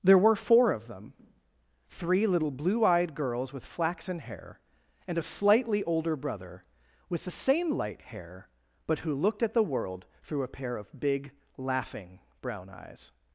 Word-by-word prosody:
There 190 +1 +10
were 220 +4 +7
four 235 +2 +6
of 115 +1 -5
them, 105 -3 -13 0.7
three 185 - +1
little 175 -7 +2
blue 180 - 0
eyed 175 -4 +4
girls 130 -2 -3
with 135 - -9
flaxen 170 +1 -3
hair 115 - -12 0.5
and 175 -2 -3
a - - +2
slightly 205 +6 +3
older 165 -1 0
brother 95 - -7 0.4
with 170 - -3
the 180 - -5
same 310 - +2
light - - -3
hair 95 -7 -13 0.4
but 160 -1 +1
who 155 -3 -2
looked 205 +10 0
at 225 -1 +1
the 230 - +5
world 95 - -4 0.2
through 145 -3 -3
a - - -4
pair 125 -2 -6
of 105 - -13
big, 140 -1 -1 0.3
laughing 130 -8 -4 0.2
brown 105 -7 -7
eyes. 95 -6 -14
155 Hz, 165 wpm, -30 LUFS, 125-185 Hz, 0.7 s, There